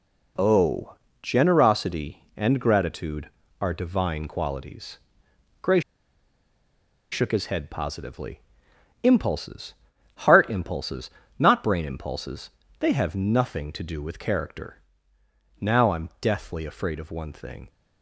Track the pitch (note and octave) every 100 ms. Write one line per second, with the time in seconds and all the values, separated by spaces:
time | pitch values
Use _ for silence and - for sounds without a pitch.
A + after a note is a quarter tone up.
0 | _ _ _ - G2+ G#2+ E2+ G1+ - -
1 | _ _ - A#2+ E3 E3+ A#2+ G#2 G2 E2+
2 | D2 - _ - G#2 C3+ A#2+ G#2 F2 -
3 | E2 D2+ - _ _ _ F#2+ D#2+ E2+ F#2+
4 | F#2 D#2 D2+ - D#2 C#2 B1 - - -
5 | _ _ _ _ _ _ - F#3 - _
6 | _ _ _ _ _ _ _ _ _ _
7 | _ - A#2 G#2+ - F2+ C#2+ - D2 -
8 | C2 - B1 - _ _ _ _ _ _
9 | B3 B3+ G#2 D2+ - - - _ _ _
10 | _ - - F3+ - G2+ - D#2 - C2
11 | - - _ - D#3+ A#3+ A2+ F2+ D2 C2+
12 | C#2 C2 - - - _ _ _ D#4+ D#3+
13 | E2+ G2 G2 A#2+ B2+ E2 D2 - E2 D#2+
14 | D2 - - F#2 - - - - _ _
15 | _ _ _ _ _ _ G2+ A#2+ A#2 E2
16 | E2 _ A2+ G2+ - E2+ D#2 - F2+ D#2+
17 | D#2 D#2+ D#2 C#2+ B1 - - _ _ _